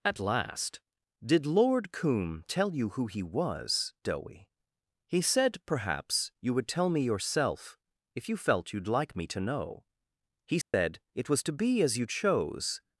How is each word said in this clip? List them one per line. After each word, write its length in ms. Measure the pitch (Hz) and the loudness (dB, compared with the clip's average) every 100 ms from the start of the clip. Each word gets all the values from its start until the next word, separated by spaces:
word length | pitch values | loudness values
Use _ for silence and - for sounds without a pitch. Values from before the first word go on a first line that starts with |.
At 160 | 101 98 | -2 -2
last 640 | 101 117 - - - - _ _ _ _ | 0 0 -2 -6 -8 -10 _ _ _ _
"Did 220 | 113 165 | 2 2
Lord 460 | 143 175 254 254 196 | 4 4 4 4 -2
Coombe 520 | - 160 117 85 80 - | -2 2 2 0 -4 -4
tell 260 | 175 202 | -2 0
you 160 | 156 110 | 0 -2
who 160 | 131 | -2
he 160 | 117 104 | -4 -4
was, 720 | 87 107 165 78 - - - _ | -4 -2 -2 -4 -2 -2 -2 _
Dowie?" 460 | 104 73 - - - _ _ _ _ _ | -4 -4 -6 -16 -20 _ _ _ _ _
"He 160 | _ 180 | _ 0
said 360 | 170 262 262 - - | 2 2 2 -2 -4
perhaps 640 | 139 101 71 - - - _ | -2 -2 -4 -2 -4 -4 _
you 140 | 120 | 0
would 120 | 123 127 | 0 0
tell 220 | 170 180 | 0 2
me 120 | 160 | 2
yourself 760 | 123 101 - 160 127 69 - - _ _ _ | 2 0 0 0 0 -2 -10 -20 _ _ _
if 120 | - - | -10 -6
you 80 | |
felt 380 | 220 - 104 - | -2 2 2 0
you'd 140 | 104 92 | -6 0
like 280 | 123 151 | 0 0
me 120 | - 101 | -4 -4
to 120 | 98 | -2
know. 460 | 98 139 82 - _ _ _ _ _ _ _ | -2 -4 -6 -10 _ _ _ _ _ _ _
He 100 | 165 | -2
said 400 | - 101 82 82 _ | 2 2 2 0 _
it 160 | - 123 | -6 0
was 140 | 143 | 0
to 100 | - | 0
be 300 | 147 240 247 | 0 2 4
as 160 | 151 113 | 2 2
you 80 | 117 | -2
chose." 760 | - 208 143 76 67 - - _ _ | 0 2 2 0 -4 -6 -8 _ _